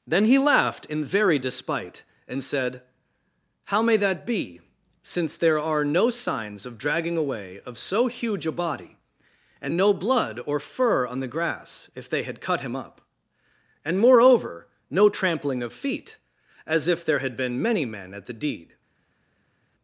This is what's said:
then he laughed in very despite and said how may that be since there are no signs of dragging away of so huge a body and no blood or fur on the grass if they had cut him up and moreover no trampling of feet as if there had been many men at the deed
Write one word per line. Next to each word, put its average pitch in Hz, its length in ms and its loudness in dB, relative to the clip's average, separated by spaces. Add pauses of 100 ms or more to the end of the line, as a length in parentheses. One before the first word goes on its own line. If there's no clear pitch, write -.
then 180 200 2
he 247 120 6
laughed 254 500 2
in 151 160 -4
very 170 360 2
despite 127 640 -6 (240)
and 131 160 -6
said 127 380 -4 (840)
how 208 160 0
may 226 160 2
that 185 280 0
be 120 340 -4 (440)
since 170 340 -4
there 160 220 2
are 151 260 0
no 175 240 2
signs 110 560 -4
of 120 120 -10
dragging 160 400 -2
away 107 480 -4
of 120 120 -12
so 226 300 0
huge 208 400 -4
a 160 40 0
body 139 460 -6 (640)
and 147 160 -2
no 196 160 4
blood 165 520 0
or 147 140 -2
fur 196 460 0
on 123 140 -6
the 135 80 -4
grass 131 680 -6
if 123 160 -14
they 143 140 -2
had 117 180 -8
cut 180 200 -4
him 120 140 -6
up 120 260 -12 (840)
and 175 140 0
moreover 233 680 6 (220)
no 180 180 6
trampling 156 540 0
of 120 100 -6
feet - 460 -6 (480)
as 156 220 0
if 165 180 0
there 147 140 2
had 127 180 -4
been 127 240 -2
many 202 240 0
men 101 280 -10
at 101 120 -12
the 120 80 -10
deed 113 420 -8 (1080)